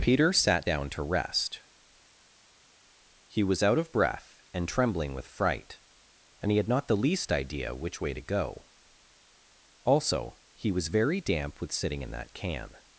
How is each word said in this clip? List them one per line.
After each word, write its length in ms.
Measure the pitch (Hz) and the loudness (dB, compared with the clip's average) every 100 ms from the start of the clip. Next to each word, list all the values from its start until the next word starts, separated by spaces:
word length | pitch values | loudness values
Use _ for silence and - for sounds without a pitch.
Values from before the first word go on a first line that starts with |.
PETER 320 | - 127 160 | 4 4 4
sat 320 | 190 - 87 | 4 4 2
down 280 | - 76 71 | 0 -2 -2
to 120 | - | -6
rest; 600 | 73 87 - - - - - - _ _ _ _ _ _ _ _ _ _ _ _ _ _ | -2 0 0 -4 -4 -10 -18 -20 _ _ _ _ _ _ _ _ _ _ _ _ _ _
he 180 | _ - | _ -2
was 200 | 98 92 | 2 4
out 160 | 101 131 | 4 2
of 120 | 165 | 0
breath 520 | 113 76 - - - - | 2 2 0 -14 -20 -8
and 160 | 90 85 | -4 -2
trembling 460 | - 123 85 73 | 0 0 0 -4
with 100 | 67 | -6
fright, 540 | - - 95 64 - - _ _ _ _ _ _ | -10 -2 0 0 -8 -20 _ _ _ _ _ _
and 80 | 104 | 2
he 80 | 104 | 2
had 100 | 101 | 4
not 180 | 127 - | 0 2
the 160 | 104 | 2
least 300 | 131 185 - | 2 0 0
idea 400 | 73 67 73 58 | -2 -2 -6 -6
which 280 | 62 82 - | -6 -6 -4
way 120 | 78 | -4
to 80 | 67 | -4
go. 460 | - 101 69 - - _ _ - _ _ _ _ _ _ _ _ | -4 -2 -2 -6 -18 _ _ -20 _ _ _ _ _ _ _ _
Also 540 | - 147 - 69 58 - _ | 2 2 2 -2 -4 -12 _
he 180 | - 107 | -4 0
was 180 | 90 82 | 0 0
very 320 | 104 120 190 | 2 2 0
damp 380 | - 80 73 - | -2 -2 -2 -6
with 120 | 78 | -8
sitting 320 | - 78 71 | -4 -4 -4
in 80 | 62 | -6
that 240 | 58 58 | -8 -10
can. 420 | - 95 71 52 - _ | -8 -6 -6 -10 -18 _